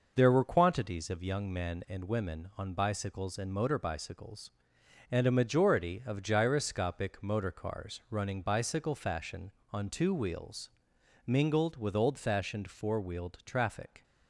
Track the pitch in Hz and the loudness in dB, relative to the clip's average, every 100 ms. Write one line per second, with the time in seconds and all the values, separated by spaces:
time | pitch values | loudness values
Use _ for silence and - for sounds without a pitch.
0 | _ - 127 127 123 - 180 160 107 85 | _ 6 8 8 6 6 6 4 -4 -6
1 | 80 87 90 98 101 92 87 87 - 92 | -4 -4 -2 -2 -2 -2 -2 -4 -6 -8
2 | 90 117 92 80 90 - 95 92 101 101 | -2 -2 -2 -6 -8 -8 -6 0 0 0
3 | 101 - 95 - 95 98 127 135 87 76 | -6 -6 -6 -6 -4 0 0 0 -2 -6
4 | - 101 - 104 - _ _ _ _ - | -8 -12 -14 -14 -18 _ _ _ _ -20
5 | - 123 123 127 113 147 202 123 85 95 | -2 2 4 4 2 4 4 4 0 -6
6 | 127 101 98 107 117 143 - - 90 - | -8 -8 2 4 4 2 -2 -2 -2 -2
7 | 98 - 101 107 95 - 92 - 104 - | -6 -6 -2 -2 -2 -6 -8 -8 -10 -14
8 | _ 107 98 98 92 107 117 160 156 139 | _ -4 -2 -4 0 0 0 -2 -4 -2
9 | 104 82 - 87 92 _ _ 104 101 - | -2 -4 -6 -10 -12 _ _ -6 -4 0
10 | 180 185 98 82 - - - _ _ _ | 0 2 -2 -4 -10 -14 -16 _ _ _
11 | _ _ - 131 151 156 165 131 104 104 | _ _ 0 2 4 4 2 0 0 4
12 | 123 135 120 101 - 107 92 - 107 110 | 2 2 0 0 -2 -6 -8 -6 -2 -2
13 | 92 87 87 - - 127 113 - - - | -2 -6 -6 -10 -6 -2 -2 -4 -16 -18
14 | _ _ | _ _